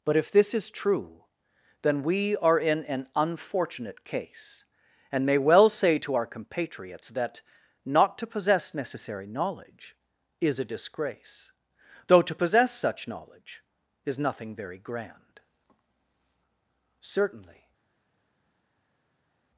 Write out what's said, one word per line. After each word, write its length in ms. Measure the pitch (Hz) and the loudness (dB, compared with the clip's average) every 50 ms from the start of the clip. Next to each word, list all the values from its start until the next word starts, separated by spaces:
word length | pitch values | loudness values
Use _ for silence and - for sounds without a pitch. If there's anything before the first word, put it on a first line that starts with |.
| _ | _
But 140 | 151 147 | 2 2
if 140 | 156 147 - | 2 0 4
this 220 | - 202 202 - - | 4 4 4 6 0
is 180 | 220 - - | -2 -4 -4
true, 520 | - - - 202 196 139 92 80 82 87 _ _ _ _ _ _ _ _ _ _ _ _ - | -8 -4 -2 -2 -2 -2 -4 -10 -18 -20 _ _ _ _ _ _ _ _ _ _ _ _ 0
then 200 | 151 147 143 135 | 0 0 0 -2
we 320 | 156 185 196 202 208 208 | -2 0 0 0 -2 -2
are 220 | - 165 165 165 165 | 2 2 2 2 4
in 240 | 151 160 156 156 139 | 2 0 0 0 -2
an 220 | 147 139 127 135 _ _ | -4 -6 -6 -6 _ _
unfortunate 880 | 156 151 165 170 156 - - - 185 170 - - - 120 104 - - _ | 0 0 0 -2 -8 -10 -6 -4 -4 -4 -4 -6 -10 -10 -10 -10 -14 _
case, 640 | - - 123 85 - - - - - - - - _ _ _ _ _ _ _ _ _ | -8 -6 -6 -6 -8 -12 -12 -12 -12 -12 -14 -16 _ _ _ _ _ _ _ _ _
and 140 | - 135 135 | -4 -2 0
may 120 | 139 139 | 2 2
well 320 | 143 135 147 165 190 214 220 | 2 4 6 8 8 8 8
say 300 | - - - 175 160 143 | 6 2 4 2 2 2
to 160 | - - 127 | 0 -2 -2
our 100 | 120 117 | -2 -2
compatriots 840 | 113 - 117 107 _ - 175 170 - - - 95 92 90 85 - - | -4 -8 -16 -14 _ -6 -8 -6 -6 -8 -14 -12 -12 -12 -12 -12 -8
that 320 | 113 123 120 113 - - _ _ _ _ _ _ _ _ _ | -4 -4 -4 -4 -6 -12 _ _ _ _ _ _ _ _ _
not 320 | 135 139 156 185 185 - | 2 4 4 4 4 2
to 100 | - 233 | -10 -12
possess 460 | 220 - 214 175 196 202 175 - - - | -8 -8 -4 2 2 2 2 2 -4 -4
necessary 540 | 151 127 - - 123 - - 107 95 98 | -6 -6 -6 -6 -6 -6 -6 -8 -10 -10
knowledge 680 | 104 107 135 165 196 170 - - - _ _ - - _ _ _ _ _ _ _ _ _ _ | -8 -6 -4 -4 -4 -6 -10 -16 -20 _ _ -20 -20 _ _ _ _ _ _ _ _ _ _
is 200 | 170 156 131 123 | 0 0 0 0
a 60 | 127 | -4
disgrace, 840 | 104 117 104 - - - - 151 135 110 - - - - - - - _ _ _ _ _ _ _ - - - - | -6 -6 -8 -8 -8 -6 -6 -6 -6 -6 -10 -14 -14 -14 -14 -14 -18 _ _ _ _ _ _ _ -20 -20 -20 4
though 140 | - - - | 8 8 8
to 140 | - - 160 | 8 4 -2
possess 380 | - 175 170 190 226 247 247 - | -2 0 4 6 4 4 4 0
such 340 | - - 123 104 - - | -2 -2 -2 -2 -4 -8
knowledge 560 | 117 107 82 80 - - - _ - - - _ _ _ _ _ _ _ _ _ | -8 -10 -10 -12 -18 -20 -20 _ -20 -20 -20 _ _ _ _ _ _ _ _ _
is 120 | 143 131 | -6 -4
nothing 380 | 131 147 139 117 - 117 110 107 | -2 -2 -4 -4 -4 -12 -12 -10
very 240 | 104 104 90 90 95 | -10 -10 -12 -12 -14
grand. 640 | 104 - 117 117 110 87 80 _ _ _ _ - _ _ _ _ _ _ _ _ _ _ _ _ _ _ _ _ _ _ _ _ _ _ _ _ _ _ _ _ _ _ _ _ | _ -8 -8 -8 -8 -10 -16 _ _ _ _ -20 _ _ _ _ _ _ _ _ _ _ _ _ _ _ _ _ _ _ _ _ _ _ _ _ _ _ _ _ _ _ _ _
'Certainly.' 680 | - - - 196 202 196 113 113 92 85 - - _ _ _ _ _ _ _ _ _ _ _ _ _ _ _ _ _ _ _ _ _ _ _ _ _ _ _ _ _ _ _ _ _ _ _ _ _ _ _ | -8 -4 0 0 0 -2 -2 -14 -20 -20 -20 -20 _ _ _ _ _ _ _ _ _ _ _ _ _ _ _ _ _ _ _ _ _ _ _ _ _ _ _ _ _ _ _ _ _ _ _ _ _ _ _